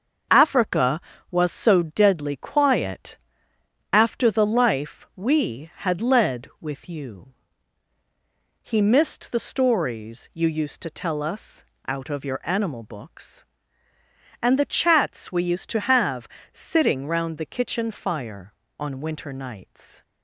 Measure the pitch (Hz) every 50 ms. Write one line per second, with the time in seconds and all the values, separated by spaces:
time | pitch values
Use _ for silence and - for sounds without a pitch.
0 | _ _ _ _ _ _ - 240 302 - - 262 214 - - 165 131 127 147 165
1 | - - - - _ _ - 175 175 180 - - - 233 196 180 170 160 _ -
2 | 208 202 190 151 147 143 143 - - - - 294 285 277 254 170 107 95 92 -
3 | _ - - _ _ _ _ _ _ _ _ _ _ _ _ _ _ _ - 208
4 | 226 233 - _ 254 226 202 220 214 208 220 247 247 220 151 135 147 - - -
5 | - _ _ - 185 240 302 311 240 139 110 127 151 160 _ - - 190 180 165
6 | 220 247 262 247 202 143 127 120 123 - _ _ - 151 143 - - - 170 156
7 | 143 123 104 92 - 135 _ _ _ _ _ _ _ _ _ _ _ _ _ _
8 | _ _ _ _ _ _ _ _ _ _ _ _ _ - - 214 202 208 233 285
9 | 320 - - - - - - 233 - - - - 254 254 240 196 160 131 117 110
10 | 107 110 117 - - _ _ 160 165 165 156 156 151 143 - - - 165 _ -
11 | - 170 156 151 147 156 196 - - - - - _ _ _ _ _ - 131 135
12 | 135 - 147 139 139 139 131 - - - 180 202 214 170 131 117 110 _ 110 101
13 | 120 - _ - - - - - _ _ _ _ _ _ _ _ _ _ _ _
14 | _ _ _ _ _ _ - _ - 240 262 262 285 _ - - - 339 330 294
15 | 196 - - - - - 180 175 180 175 175 180 - - - 220 - - 262 247
16 | 208 151 131 123 120 - - - - _ _ - - - - 330 294 233 143 131
17 | 135 147 165 165 165 165 160 147 160 _ - - 240 - - 240 226 226 - -
18 | - 202 170 147 127 110 104 101 98 101 _ _ _ _ _ - 147 143 135 131
19 | 147 160 156 - - 147 135 135 135 127 113 95 - _ _ - - - - -
20 | _ _ _ _